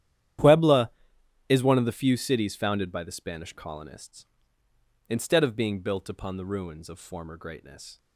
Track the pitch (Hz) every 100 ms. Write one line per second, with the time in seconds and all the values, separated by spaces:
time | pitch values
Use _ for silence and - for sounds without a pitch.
0 | _ _ _ - 147 156 160 135 117 _
1 | _ _ _ _ _ 135 131 127 117 -
2 | 131 123 - 123 101 - 107 101 92 90
3 | 85 - 92 82 80 - - 76 76 -
4 | - - _ _ _ _ _ _ _ _
5 | _ 120 - 170 143 110 110 101 95 98
6 | - 95 98 95 92 98 87 78 82 82
7 | - 90 82 80 87 80 - 73 - -
8 | _